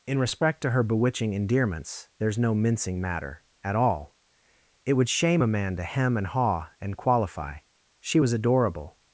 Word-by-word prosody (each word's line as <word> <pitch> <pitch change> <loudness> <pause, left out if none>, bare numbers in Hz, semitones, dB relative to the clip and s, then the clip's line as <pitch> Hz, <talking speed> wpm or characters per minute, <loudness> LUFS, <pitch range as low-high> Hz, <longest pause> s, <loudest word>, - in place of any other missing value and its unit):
In 135 +1 -1
respect 155 +5 0
to 140 - -1
her 125 0 +3
bewitching 115 -1 0
endearments, 100 - -2
there's 110 0 -1
no 115 -2 +2
mincing 105 -4 0
matter, 85 -7 -6 0.2
at 100 +1 -3
all. 110 -11 0 0.7
It 140 - +2
would 130 -3 +3
shame 170 +5 +3
a - - +4
man 100 -4 -1
to 90 - -6
'hem 125 +4 0
and 100 -3 -3
haw 105 -10 -1
and 100 0 -7
qualify. 85 - -1 0.4
She 160 - +2
was 135 -6 +4
adorable. 115 - 0
110 Hz, 170 wpm, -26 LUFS, 95-125 Hz, 0.7 s, a